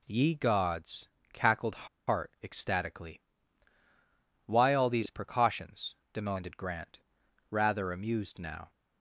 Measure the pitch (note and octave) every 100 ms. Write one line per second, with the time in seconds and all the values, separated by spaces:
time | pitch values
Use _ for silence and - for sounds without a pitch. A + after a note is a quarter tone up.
0 | - A2 D3+ D#3 B2 G2+ F2+ E2+ - -
1 | - _ _ - A#2 G#2+ A#2 - - _
2 | - G2+ - _ G2 - - F#2 E2 -
3 | E2 D#2 _ _ _ _ _ _ _ _
4 | _ _ _ _ - A2+ B2+ C#3 B2+ A#2+
5 | - - G2+ B2 A#2+ - - - - -
6 | _ A2 G#2 F#2+ F2+ - F#2 E2+ E2 -
7 | _ _ _ _ _ G#2+ G#2+ G#2 F#2 F2+
8 | G#2+ A2+ G2+ - E2 D2+ E2 _ _ _